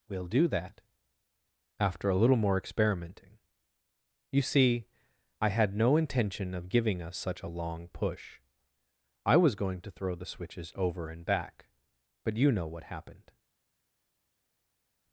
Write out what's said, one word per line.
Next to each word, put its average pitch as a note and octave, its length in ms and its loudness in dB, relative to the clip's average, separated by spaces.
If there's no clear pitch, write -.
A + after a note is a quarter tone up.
"We'll F#2 200 -6
do B2+ 200 4
that, F#2+ 340 -4
after G2+ 300 0
a F#2 60 4
little A#2+ 200 6
more G2+ 220 2
experimenting. F#2+ 840 -2
You C#3 100 2
see, B2+ 460 2
I G#2+ 100 2
had G2+ 240 2
no A#2 240 4
intention G#2+ 560 -2
of F2+ 160 -6
giving A2 320 0
us E2 160 -10
such - 280 -6
a F2+ 40 -8
long E2+ 400 -6
push. - 520 -6
I A2 120 6
was D3+ 180 6
going F#2 260 -4
to G2 100 -10
throw F#2 240 -4
the F2 100 -10
switches - 500 -10
over F2 340 -2
and E2 160 -12
back, F2+ 420 -4
but A2 140 -4
you C#3 140 4
know F#2 160 0
what D#2+ 180 -10
happened. E2+ 480 -14